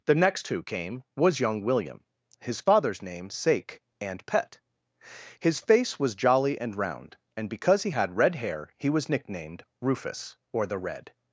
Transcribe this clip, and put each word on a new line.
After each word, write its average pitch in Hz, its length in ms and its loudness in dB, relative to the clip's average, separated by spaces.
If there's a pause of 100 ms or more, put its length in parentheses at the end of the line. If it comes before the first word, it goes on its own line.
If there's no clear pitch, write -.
The 151 100 6
next 180 320 2
who 90 160 -2
came 98 400 -6 (120)
was 151 240 2
young 110 220 0
William, 98 420 -2 (360)
his 120 200 -6
father's 165 440 2
name 90 260 -10
sake - 520 -2 (180)
and 95 260 -8
pet. - 320 -2 (800)
His 165 200 0
face 240 400 4
was 127 160 0
jolly 131 440 2
and 113 160 -6
round, 82 420 -6 (200)
and 110 100 -4
because 180 360 2
he 202 80 -2
had 101 260 -2
red 151 220 4
hair 80 400 -6
he - 120 -2
was 151 200 0
nicknamed 87 560 -6 (160)
Rufus, - 560 -4 (160)
or 107 140 0
the 98 120 -4
Red. 80 320 -8 (220)